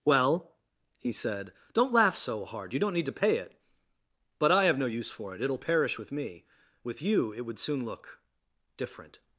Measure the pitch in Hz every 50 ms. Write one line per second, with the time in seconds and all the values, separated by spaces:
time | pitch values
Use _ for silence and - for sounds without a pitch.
0 | _ 151 143 131 127 135 160 185 - - _ _ _ _ _ _ _ _ _ _
1 | - 123 113 - - 117 104 101 101 - _ _ _ _ _ 220 254 262 233 233
2 | 220 190 - - - 131 113 107 95 - 107 110 95 90 110 143 196 208 180 170
3 | 151 131 117 - 196 220 165 104 90 - _ _ _ _ _ _ _ _ _ _
4 | _ _ _ _ _ _ _ _ 147 151 175 196 190 180 147 131 139 123 113 120
5 | 113 - - - 107 95 92 92 120 135 135 123 - - 165 160 147 120 - -
6 | 107 - 139 147 139 101 90 82 _ _ _ _ _ _ _ _ _ 123 117 -
7 | 143 196 220 185 127 107 104 113 123 117 110 - - - 147 135 123 113 98 -
8 | - - - _ _ _ _ _ _ _ _ _ _ _ _ - 131 - - -
9 | 82 76 - - _ _ _